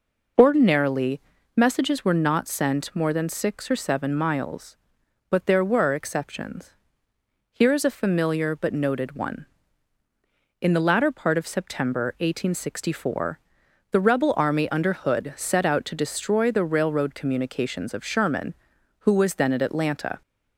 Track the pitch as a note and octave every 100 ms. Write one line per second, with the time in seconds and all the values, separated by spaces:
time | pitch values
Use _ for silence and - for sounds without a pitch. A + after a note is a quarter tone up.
0 | _ _ _ - C4 D4 A3+ D3 C#3+ C3+
1 | C3 C#3 _ _ _ - B3 - C#4 C#4+
2 | F#3+ E3+ D#3 D#3+ - - C#3 C#3 - E3+
3 | D#3 D#3 E3 - G#3 - - C4 - C#3
4 | C#3 D3 D#3+ C#3+ B2+ F2+ - _ _ _
5 | _ _ _ F#3 - F#3+ F#3+ A#3 D#3 C#3+
6 | - D3+ C#3+ - G#1+ - - _ _ _
7 | _ _ _ _ _ _ A#3+ C#4+ C#4+ -
8 | G3+ E3+ D#3+ D#3+ D#3 D#3 E3 D3 C#3+ C3+
9 | C3 C#3 - - - _ _ _ _ _
10 | _ _ _ _ _ _ F3 E3+ E3 F#3
11 | D4 - E3 D#3+ - - - - B2+ B2+
12 | A#2+ - E3 E3 F#3 F3 - - - D#3
13 | C3 - E2+ E3+ _ _ _ _ _ G3
14 | G3+ B3 D4+ - D3+ D3+ D3+ D3+ F3+ F#3
15 | D3 B2 C#3+ - - F3+ F3 D3 - D#3
16 | D3+ - - G#3+ A3+ G#3+ E3 D#3 D#3 D3+
17 | C#3+ - C#3 C3 C3 - B2+ - F#2 G#2
18 | - - G3+ G#2 - - _ _ _ _
19 | - G3 G3 - C3+ C3 C3 D#3 D#3 D3
20 | - - _ _ _